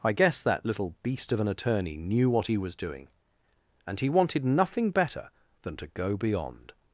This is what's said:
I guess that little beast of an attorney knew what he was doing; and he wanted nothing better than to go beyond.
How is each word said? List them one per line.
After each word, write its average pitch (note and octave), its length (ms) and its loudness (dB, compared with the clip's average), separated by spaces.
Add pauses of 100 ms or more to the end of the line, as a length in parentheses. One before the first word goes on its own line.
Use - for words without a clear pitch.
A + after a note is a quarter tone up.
I A2 100 2
guess F3+ 280 4
that - 240 0
little G2+ 380 -2
beast C3 280 -4
of A2+ 80 2
an G#2 80 0
attorney F#2+ 500 -2
knew G#2+ 320 2
what A#2 180 2
he A2 120 0
was F#2 180 -4
doing; C#2 320 -8 (760)
and F#2+ 140 -6
he C3+ 100 0
wanted D#3+ 360 2
nothing F#3 460 2
better - 380 0 (340)
than D#2+ 140 -8
to D2+ 100 -10
go F#2+ 280 -2
beyond. D#2+ 580 -4 (200)